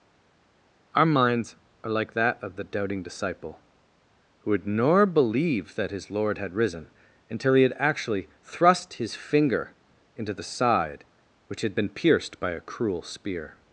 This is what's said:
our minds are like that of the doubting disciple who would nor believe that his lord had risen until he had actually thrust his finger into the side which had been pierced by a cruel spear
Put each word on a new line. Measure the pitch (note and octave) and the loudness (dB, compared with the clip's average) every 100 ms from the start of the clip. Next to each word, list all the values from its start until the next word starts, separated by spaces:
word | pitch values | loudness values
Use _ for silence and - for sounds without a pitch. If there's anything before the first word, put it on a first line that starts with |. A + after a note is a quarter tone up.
| _ _ _ _ _ _ _ _ _ | _ _ _ _ _ _ _ _ _
our | - D#3+ | 2 4
minds | D3 A#2+ A#2+ A2 - _ _ | 4 4 2 -4 -14 _ _
are | A2 | -4
like | A2 A2 | -4 -2
that | A#2 A#2 - | 0 0 -2
of | G#2 F2+ | -10 -10
the | |
doubting | F#2 G#2 G2+ G2 | -8 -6 -4 -6
disciple | F2 - F#2+ E2+ D#2+ - _ _ _ _ _ _ _ _ | -8 -6 -6 -6 -12 -16 _ _ _ _ _ _ _ _
who | A2 | -2
would | G#2 G2+ | -2 0
nor | G#2+ C3 F3+ G#3 | 0 2 4 4
believe | D#3+ A#2+ A#2 E3+ A#2 D#2 - | 4 2 2 0 -2 -4 -6
that | F#2+ | -6
his | G2 - | -6 -6
lord | G2+ G#2+ G2+ | -2 -2 -2
had | F#2+ | -6
risen | F#2 A2+ E2 D2+ _ _ _ _ | 0 -2 -2 -14 _ _ _ _
until | A2+ C3+ | -4 2
he | C3 | 4
had | C3 - | 4 2
actually | C#3+ C#3+ - G2+ F2+ _ | -2 -2 -4 -4 -6 _
thrust | - - F3 F3+ - | -20 4 4 4 -4
his | - A2 | -8 -8
finger | - - D3 D3 F#2+ - _ _ _ _ | -8 0 4 4 2 -4 _ _ _ _
into | - G#2 | -8 -8
the | F#2+ | -6
side | F2 - B2 G#2 D#2 C#2+ - _ _ _ | -10 0 2 2 0 -8 -18 _ _ _
which | _ G2+ | _ -6
had | A2 | -4
been | F#2+ G2+ | -2 -2
pierced | - E3 G#2+ - - | 0 4 4 2 -8
by | F#2 | -6
a | E2 | -6
cruel | - - A2+ F2 | -10 -4 -2 -2
spear | - - G#2 F2 D#2 - _ | -8 -10 -8 -8 -10 -18 _